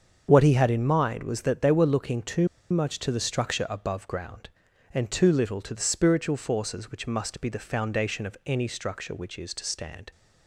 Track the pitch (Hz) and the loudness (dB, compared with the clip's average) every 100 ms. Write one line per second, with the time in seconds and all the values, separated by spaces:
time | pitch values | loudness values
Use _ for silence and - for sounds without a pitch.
0 | _ _ - 143 147 131 123 117 123 156 | _ _ 6 8 8 6 4 2 2 2
1 | 123 113 107 117 - 120 139 156 160 135 | 0 -4 -6 -2 -2 2 4 4 4 2
2 | - 120 - - 175 _ _ 175 147 - | 0 -6 -2 0 0 _ _ -2 -2 -4
3 | - 117 - - 117 - - 101 101 95 | -4 -2 -2 -2 -2 -4 -4 -4 -4 -6
4 | - 90 85 104 - _ _ _ _ 135 | -6 -8 -8 -14 -20 _ _ _ _ -4
5 | 117 - 185 147 107 98 - - - - | -2 4 4 6 0 -4 -8 -6 -4 2
6 | 170 165 - 143 - 113 107 98 107 - | 4 4 0 -4 -2 -2 -2 -8 -12 -10
7 | - 113 - - 120 107 - 113 110 110 | -4 -4 -4 -6 -6 -6 -6 -4 -2 0
8 | 107 - 101 - - 127 120 - - - | -2 -4 -8 -8 -4 -2 -2 -4 -8 -8
9 | - - 90 - 87 - - - 80 - | -10 -10 -10 -10 -10 -8 -8 -8 -10 -12
10 | - _ _ _ | -18 _ _ _